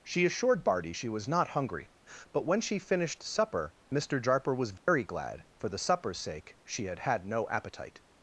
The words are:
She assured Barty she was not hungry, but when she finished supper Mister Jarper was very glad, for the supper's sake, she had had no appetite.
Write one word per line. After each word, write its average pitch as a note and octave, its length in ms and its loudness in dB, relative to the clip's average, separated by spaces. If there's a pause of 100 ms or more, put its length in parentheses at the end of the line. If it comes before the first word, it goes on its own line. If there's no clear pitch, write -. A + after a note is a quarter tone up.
She F3 220 2
assured A#3 380 2
Barty F2 300 2
she A#2 180 -6
was G#2+ 180 -4
not D#3+ 320 2
hungry, G2+ 300 -4 (420)
but C#3 160 0
when G3 140 4
she G#3 180 -2
finished F3 420 0
supper F2 520 -2 (180)
Mister C#3 300 0
Jarper C3 340 4
was B2 160 -2
very C3 320 2
glad, D2 400 -6 (140)
for A2 120 -4
the F#2+ 100 -4
supper's D3 400 0
sake, - 440 -10
she - 220 -6
had F2+ 160 -6
had A2+ 240 0
no A2 240 -2
appetite. - 520 -6 (220)